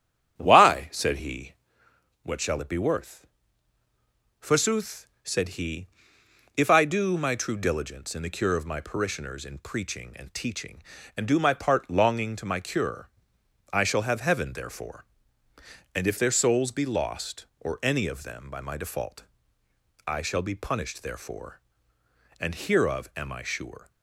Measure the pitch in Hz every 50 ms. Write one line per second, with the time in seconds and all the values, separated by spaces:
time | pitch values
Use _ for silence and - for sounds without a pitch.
0 | _ _ _ _ _ _ _ - - 90 113 165 202 139 78 67 71 - - -
1 | - 82 71 69 76 73 62 64 65 - _ _ _ _ _ _ _ _ _ _
2 | _ _ _ _ _ - 78 73 - - 80 76 71 - 87 85 104 151 160 -
3 | - - - - - _ _ _ _ _ _ _ _ _ _ _ _ _ _ _
4 | _ _ _ _ _ _ _ _ - - 151 147 - 214 226 220 202 - - -
5 | - _ _ _ _ - - - 90 90 90 - 87 82 80 80 95 _ _ _
6 | _ _ _ _ _ _ _ _ _ _ _ - 143 - 165 160 160 147 165 202
7 | 196 190 185 165 151 135 123 117 - - 113 101 98 90 78 78 73 - 69 67
8 | - - - 80 82 87 - - 110 95 90 82 78 82 78 76 - - - -
9 | 104 104 - - 73 67 65 67 69 69 69 71 - - - 113 95 - - 65
10 | 60 60 - - 67 - _ - - 120 - - - - - - - - - -
11 | - - _ - 110 107 139 165 156 147 131 - - - 139 131 - - 87 95
12 | 107 117 117 117 110 110 110 104 - 98 92 92 - - - 170 123 69 57 -
13 | - _ _ _ _ _ _ _ _ _ _ _ _ _ - 101 98 - - 107
14 | 110 123 120 110 127 170 180 127 78 67 64 - 62 58 - - 57 58 - -
15 | - _ _ _ _ _ _ _ _ _ _ - - - - - _ _ _ 92
16 | 92 101 101 - 123 123 127 - - 123 117 123 131 123 123 139 143 135 113 85
17 | 71 58 57 - - - - - - _ _ _ - 82 82 - - 131 143 139
18 | 101 73 69 69 - 65 58 58 65 69 69 67 65 69 71 76 - - - 71
19 | 58 - _ - - _ _ _ _ _ _ _ _ _ _ _ _ _ _ _
20 | _ - 76 76 78 - - 90 92 101 101 - - - 139 110 73 - - -
21 | - 69 60 - - - 55 - - - - _ _ _ _ _ _ _ _ _
22 | _ _ _ _ _ _ _ _ 87 82 82 - - - 202 175 110 73 67 67
23 | 64 - _ 78 73 67 64 62 62 - - - 65 57 - - - _ _ _